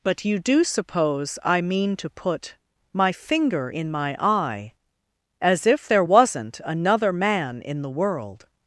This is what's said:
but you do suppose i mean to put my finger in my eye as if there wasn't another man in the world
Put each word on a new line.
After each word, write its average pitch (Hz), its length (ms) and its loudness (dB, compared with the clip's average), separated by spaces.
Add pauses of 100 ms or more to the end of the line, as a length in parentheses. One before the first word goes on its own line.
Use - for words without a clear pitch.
but 185 220 -2
you 208 140 0
do 277 240 2
suppose 151 800 -2
i 175 180 2
mean 190 360 -2
to 160 120 -10
put - 460 -6 (380)
my 190 180 2
finger 196 580 -2
in 160 240 -6
my 143 280 -4
eye 139 540 -2 (680)
as 180 260 2
if 277 220 2
there 202 180 4
wasn't 170 640 4
another 185 480 2
man 175 480 -2
in 147 200 -6
the 139 80 -6
world 135 580 -4 (200)